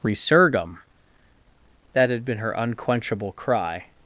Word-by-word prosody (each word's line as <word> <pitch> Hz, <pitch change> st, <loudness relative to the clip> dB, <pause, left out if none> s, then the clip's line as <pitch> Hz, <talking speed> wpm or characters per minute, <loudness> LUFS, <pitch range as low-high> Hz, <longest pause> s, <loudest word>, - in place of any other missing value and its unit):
Resurgam! 105 Hz, -, +4 dB, 1.2 s
That 130 Hz, -1 st, +4 dB
had 120 Hz, -1 st, -4 dB
been 125 Hz, -4 st, -4 dB
her 110 Hz, 0 st, -4 dB
unquenchable 115 Hz, -3 st, -4 dB
cry. -, -, -3 dB
115 Hz, 105 wpm, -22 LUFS, 105-125 Hz, 1.2 s, Resurgam